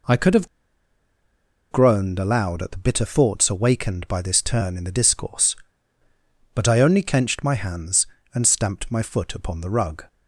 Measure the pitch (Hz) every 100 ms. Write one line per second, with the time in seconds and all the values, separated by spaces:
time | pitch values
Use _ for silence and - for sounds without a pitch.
0 | - 127 185 208 - _ _ _ _ _
1 | _ _ _ _ _ _ _ 127 127 104
2 | 95 92 95 117 95 87 90 92 127 -
3 | 110 - 123 95 - 95 120 127 104 90
4 | 87 92 92 - - 120 95 90 90 95
5 | 120 - - - - - - _ _ _
6 | _ _ _ _ _ - 113 117 139 190
7 | - 135 127 - 139 123 95 85 82 98
8 | - _ _ 123 120 - 104 95 - 117
9 | - 120 85 - - 82 87 113 87 76
10 | - _